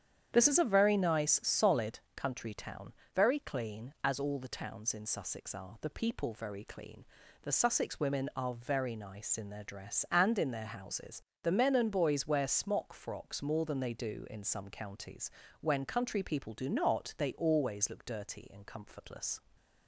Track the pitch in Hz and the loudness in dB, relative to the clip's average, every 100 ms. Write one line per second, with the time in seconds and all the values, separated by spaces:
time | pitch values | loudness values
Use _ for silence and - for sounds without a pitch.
0 | _ _ _ 240 294 294 262 196 208 208 | _ _ _ 6 6 6 6 6 8 6
1 | 180 160 151 - - - 208 139 110 - | 4 4 4 2 2 4 6 4 0 -6
2 | _ - 143 123 113 - - - 104 - | _ -4 -4 -2 -6 -8 -8 -8 -12 -16
3 | - - 220 285 - 135 113 104 123 - | -4 4 4 4 -2 -4 -4 -6 -10 -2
4 | 139 135 143 139 127 - 110 110 107 107 | 0 0 0 -2 -6 -8 -8 -6 -6 -4
5 | 107 - 95 101 - 95 92 107 156 - | -4 -4 -4 -8 -8 -8 -10 -8 -8 -2
6 | 226 - 127 107 107 101 - - - 95 | -4 -2 -4 -4 -6 -6 -10 -12 -12 -16
7 | - - - - 143 - 240 - 240 - | -20 -20 -20 -10 -2 2 4 4 0 0
8 | 139 139 135 - 127 120 120 139 127 113 | 2 2 -2 -2 -2 -4 0 0 0 -4
9 | 98 98 - - 101 104 104 101 98 - | -8 -8 -2 -2 -2 -8 -8 -10 -4 -4
10 | - 180 196 214 143 - 110 107 98 - | 2 4 4 4 2 0 -6 -8 -8 -8
11 | - - _ _ 170 196 269 262 226 190 | -8 -14 _ _ 0 4 4 4 2 4
12 | 160 147 151 147 135 - - 202 - - | 4 2 2 2 2 0 2 -2 -2 -12
13 | - 98 - - 143 156 160 139 127 113 | -8 -8 -6 -4 0 0 2 0 -2 -2
14 | 113 110 - 110 98 107 95 - 104 98 | -4 -4 -8 -6 -4 -4 -6 -10 -10 -8
15 | - - - - - - 160 139 139 240 | -12 -10 -12 -12 -20 -4 0 0 2 0
16 | 247 208 190 143 - 110 131 233 311 110 | 0 -2 0 -2 -4 -6 -2 2 2 2
17 | - - 139 - 165 156 127 104 - 90 | -2 -4 -4 0 2 4 2 0 -4 -4
18 | - 110 101 - - 101 101 - 101 - | -6 -6 -6 -12 -14 -16 -12 -12 -12 -16
19 | - - - - _ _ _ _ | -14 -10 -8 -8 _ _ _ _